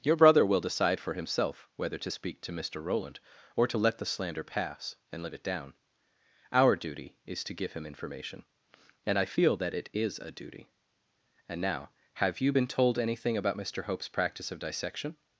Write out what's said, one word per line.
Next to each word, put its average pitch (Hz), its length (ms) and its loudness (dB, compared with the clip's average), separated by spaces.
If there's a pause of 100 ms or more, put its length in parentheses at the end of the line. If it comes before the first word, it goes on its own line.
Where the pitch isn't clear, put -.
"Your 156 120 6
brother 156 300 10
will 98 160 4
decide 92 380 2
for 82 140 -6
himself 85 640 -4
whether 85 240 -4
to 92 120 -6
speak - 340 -8
to 87 100 -10
Mister 80 280 -8
Rowland, 82 380 -4 (380)
or 120 100 6
to - 100 -4
let 110 220 2
the 104 60 -6
slander 82 400 -4
pass, - 500 -6 (160)
and 85 120 -8
live 80 100 -8
it - 100 -12
down. 80 320 -6 (760)
Our 127 240 6
duty 69 400 -10 (100)
is 90 180 -8
to - 80 -10
give 90 200 -4
him 80 120 -8
information; 71 600 -10 (600)
and 98 140 0
I 95 60 2
feel 147 320 2
that 87 180 -4
it 90 180 -6
is 107 280 -2
a - 100 -10
duty. - 400 -16 (800)
And 87 120 -6
now, 85 280 -4 (260)
have 95 260 -2
you 139 120 2
been 135 160 2
told 123 320 2
anything 117 400 -2
about 98 180 0
Mister 98 280 -6
Hope's - 260 -4
practice - 420 -4
of 87 60 -10
dissection?" 90 580 -6 (240)